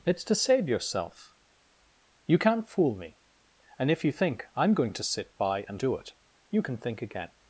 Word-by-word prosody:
"It's 175 -1 +1
to 215 - +2
save 260 +5 +4
yourself. - - -3 0.9
You 170 - +6
can't 225 +2 +3
fool 180 - +2
me. 85 -4 -14 0.6
And 130 +4 +2
if 160 0 +1
you 150 - +3
think 170 +5 -2
I'm 210 +3 +5
going 115 - +1
to - - -7
sit - - -3
by 100 0 -1
and 100 0 -10
do 130 +5 -1
it, - - -15 0.4
you 215 0 +2
can 130 -3 -5
think 115 0 -7
again." - - -8
160 Hz, 190 wpm, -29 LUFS, -, 0.9 s, You